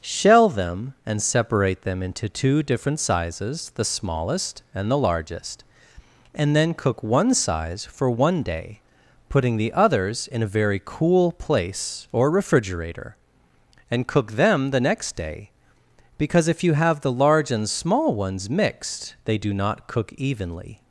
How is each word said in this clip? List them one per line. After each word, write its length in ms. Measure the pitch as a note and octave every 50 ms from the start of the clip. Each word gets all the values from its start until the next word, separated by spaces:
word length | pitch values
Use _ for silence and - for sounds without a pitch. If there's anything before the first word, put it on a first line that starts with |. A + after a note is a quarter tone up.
| -
Shell 460 | - - - - G3 A3 A#3 A3+ G3+
them 440 | B2+ G2+ F#2 E2+ F2 F#2+ A2+ C3+ - _ _
and 160 | A2 G#2+ G#2
separate 640 | - - - B2 A2 - A#2 G#2 G2 F#2+ F#2+ _ -
them 180 | G2 F#2 F#2
into 260 | F#2 F#2 - - -
two 360 | G#2 _ - - C3+ C#3 D#3 D3+
different 360 | C#3+ B2 A#2 - C#3 D3 D#3
sizes, 720 | - - F#2+ F2 E2+ E2+ E2 - G2 A2+ D3 E3+ - - _
the 100 | - A2
smallest 760 | - - - - E2+ E2 D#2+ E2 G2 D3+ F#3+ - - - - _ _ -
and 160 | F#2+ G2+ G#2+
the 80 | C3
largest, 680 | D3 B2+ F#2 E2+ E2 D#2 - E2 - - - - - - _ _ _ - _ _ - _ _ _ _ _ - -
and 220 | - D3+ D3 D3
then 180 | D3+ D#3 E3 D#3+
cook 300 | - - C3+ A2+ - -
one 320 | A2 A#2 C#3 G3 B3+ B3+
size 520 | - - - E2+ D#2+ D#2+ E2 F2 G#2+ - -
for 180 | - - C3+ B2+
one 320 | A#2+ A2+ C3+ E3 F#3+ E3
day, 380 | A2+ F#2 E2 D#2+ - - G#2 _ _ _ _ _ _ _ _ _ _ _
putting 280 | - C#3 B2+ B2 A2+
the 140 | G#2+ G#2+ A2+ -
others 540 | F3 G3+ A3 D3+ G2+ F#2 G2 A#2 - - -
in 100 | - A#2
a 60 | A2+
very 340 | G2+ F#2+ A2 G#2+ G#2 G2+ F#2+ _
cool 500 | - - - D#3+ E3+ F3+ F#3 F3+ E3+ E3
place, 760 | _ - - D3+ A2+ F2 F#2 G2 - - - - - - _
or 200 | - A2+ B2+ D3
refrigerator, 840 | E3 G3 G3 - - C3+ G#2+ F#2+ F#2 E2+ E2 E2 E2+ - - - - _ _ _ _ _ _ _ _ _ _ _ _ _ _ _
and 160 | A#2 A#2+ B2
cook 240 | - - D3 A#2 G#2
them 400 | G#2+ A2 E3 A3 G3+ D3 C3+ C#3
the 100 | C3+ B2+
next 340 | B2 D3+ A3 - - - -
day, 340 | - - D#2 D#2 - G2+ _ _ _ _ _ _ _ _ _ _ _ _ _ _
because 300 | - D3+ D3 - E3+ -
if 160 | E3 D#3+ - -
you 100 | F3 D3+
have 280 | D3 E3 E3 D#3+ D3
the 100 | - C#3
large 400 | B2 B2 C#3 D3 D#3 D#3 C3 -
and 180 | B2+ G#2+ G#2+ G#2
small 460 | - - - E3 G3+ C4+ D#4+ D4+ D#3
ones 340 | G#2 G2 F#2+ G2 F#2+ F#2+ G2+
mixed 680 | C3+ G3 G#3 B2 - - - - - - - - - _ _
they 120 | - A2
do 160 | G#2 G#2 G#2 G2
not 320 | G2 G2 G#2 A2 - -
cook 260 | - - A#2+ G#2 - -
evenly. 600 | - C3+ C#3 C3+ G#2+ F#2+ F2 E2+ E2+ F#2+ E2 G#2+ _ _ _